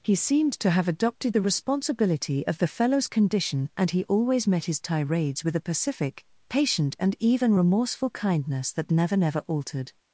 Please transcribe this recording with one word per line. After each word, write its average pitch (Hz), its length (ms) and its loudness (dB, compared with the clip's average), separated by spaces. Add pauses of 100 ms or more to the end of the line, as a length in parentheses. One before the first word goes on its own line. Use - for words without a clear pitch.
He 208 120 2
seemed 294 400 0
to - 180 0
have 175 160 2
adopted 226 480 -2
the 214 80 2
responsibility 196 1040 -2
of 175 120 -2
the 170 80 2
fellow's 262 420 0
condition, 180 720 0
and 185 140 0
he 180 120 0
always 240 420 0
met 180 180 2
his 160 140 -4
tirades 151 640 -2
with 160 140 -2
a 160 100 -4
pacific, - 600 -4 (240)
patient, 170 480 0
and 190 200 0
even 233 360 2
remorseful 202 580 2
kindness 143 600 -2
that 160 180 -6
never 170 260 2
never 156 300 0
altered. 139 460 -6 (220)